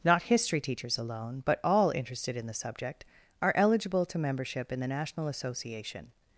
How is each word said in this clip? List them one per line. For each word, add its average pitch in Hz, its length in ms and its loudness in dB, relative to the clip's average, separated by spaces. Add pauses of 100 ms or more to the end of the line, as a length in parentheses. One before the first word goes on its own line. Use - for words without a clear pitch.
Not 175 200 6
history 226 360 2
teachers 123 380 -4
alone, 117 480 -6
but - 200 2
all 190 260 6
interested 123 460 -4
in 113 100 -6
the 113 80 -8
subject, - 500 -8 (380)
are 180 120 2
eligible 196 520 4
to - 120 -6
membership 135 520 -2
in 127 100 -2
the 127 60 -2
national 147 420 -4
association. 117 800 -8 (300)